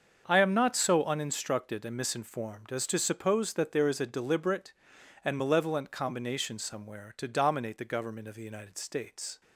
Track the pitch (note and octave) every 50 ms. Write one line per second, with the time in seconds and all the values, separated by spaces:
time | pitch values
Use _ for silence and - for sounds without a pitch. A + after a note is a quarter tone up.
0 | _ _ _ _ _ - F3 F#3+ G3 F#3+ F#3+ A3 B3 B3 - - - - F3+ D#3+
1 | C#3+ D#3 D3+ D3+ D3 D3 C#3 - - - C3+ B2+ - - A2+ G#2 A2 A#2 A#2 B2
2 | B2+ - - A#2+ A2 - - A#2+ A2+ G#2+ G#2 G#2 G#2+ - C3 C3 - - - E3
3 | - - D#3+ - - F#3+ G3+ A3+ A3 - - - D#3+ - - D3+ D3 D3 C3+ -
4 | C#3 A#2+ B2 C3+ A#2+ C3 D#3+ E3 D#3 F3+ G3 F#3 - - _ _ _ - - -
5 | - - - - _ D3 C#3 C3+ C3+ C#3 D3+ E3 D#3 D#3+ D#3 D3 C3+ - - -
6 | C#3+ B2+ B2 B2 A#2+ A#2+ C3 C#3 - - A#2 G#2+ - - - G#2+ G#2 G#2+ G#2+ G#2
7 | G2+ G#2 - - - B2 A#2 C#3+ C#3 D3+ D#3 C#3 A#2 A2 G#2+ - B2 A#2 B2 A#2
8 | A2+ A2+ A2 A2+ G#2+ G#2+ G#2 A2+ A2+ G#2+ G#2+ G#2 G#2 G2+ F#2+ - - - - C#3
9 | A2 A2+ _ - - - - _ _ _ _